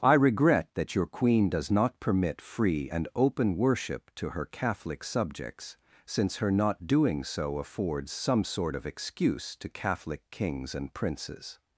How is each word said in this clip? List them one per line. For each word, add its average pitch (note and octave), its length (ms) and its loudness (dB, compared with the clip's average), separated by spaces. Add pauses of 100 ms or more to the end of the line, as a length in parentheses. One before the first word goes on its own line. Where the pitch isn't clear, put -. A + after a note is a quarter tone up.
I C3+ 120 8
regret C#3 580 4
that - 220 -2
your F2+ 100 2
queen A2+ 420 4
does D#2+ 220 -2
not G#2+ 300 2
permit F#2 420 0
free D#2 480 0
and D#2+ 280 -4
open A#2+ 400 2
worship A#2 580 -2
to D#2 160 -6
her D#2+ 140 -6
Catholic - 580 -6
subjects, - 720 -8 (280)
since - 320 -2
her G2+ 160 0
not G2+ 340 0
doing F2 380 2
so D2 340 -4
affords D2 540 -4
some A#2 320 0
sort D#2+ 320 -4
of C2+ 100 -8
excuse - 680 -4
to - 120 -10
Catholic E2+ 600 -6
kings C#2 420 -4
and C#2 200 -6
princes. - 680 -6 (180)